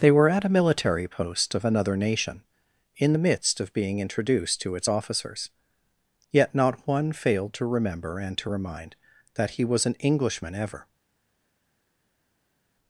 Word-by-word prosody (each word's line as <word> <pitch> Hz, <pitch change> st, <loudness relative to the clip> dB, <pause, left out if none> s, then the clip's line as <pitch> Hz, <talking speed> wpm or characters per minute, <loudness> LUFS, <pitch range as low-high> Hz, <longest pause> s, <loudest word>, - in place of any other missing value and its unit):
They 150 Hz, -, +9 dB
were 150 Hz, +2 st, +8 dB
at 195 Hz, +5 st, +1 dB
a 200 Hz, -, +1 dB
military 155 Hz, -, +3 dB
post 85 Hz, 0 st, -2 dB
of -, -, -2 dB
another 105 Hz, -4 st, +1 dB
nation, 105 Hz, +3 st, -1 dB, 0.5 s
in 145 Hz, +2 st, +4 dB
the 155 Hz, -, +3 dB
midst 170 Hz, -2 st, +2 dB
of 100 Hz, 0 st, -6 dB
being 100 Hz, -2 st, -2 dB
introduced 115 Hz, +5 st, 0 dB
to 90 Hz, -2 st, -4 dB
its 90 Hz, -, -1 dB
officers, 105 Hz, +1 st, -3 dB, 0.8 s
yet 140 Hz, -1 st, +5 dB
not 130 Hz, -2 st, +1 dB
one 145 Hz, +2 st, 0 dB
failed 100 Hz, -7 st, -1 dB
to 125 Hz, -, -3 dB
remember 95 Hz, -8 st, -3 dB
and 95 Hz, -1 st, -7 dB
to 110 Hz, -, -3 dB
remind, 90 Hz, -6 st, -7 dB, 0.4 s
that -, -, -1 dB
he 125 Hz, -, -2 dB
was 120 Hz, 0 st, +2 dB
an 120 Hz, -, +1 dB
Englishman 135 Hz, -, 0 dB
ever! 105 Hz, -1 st, -7 dB
110 Hz, 155 wpm, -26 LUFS, 95-140 Hz, 0.8 s, They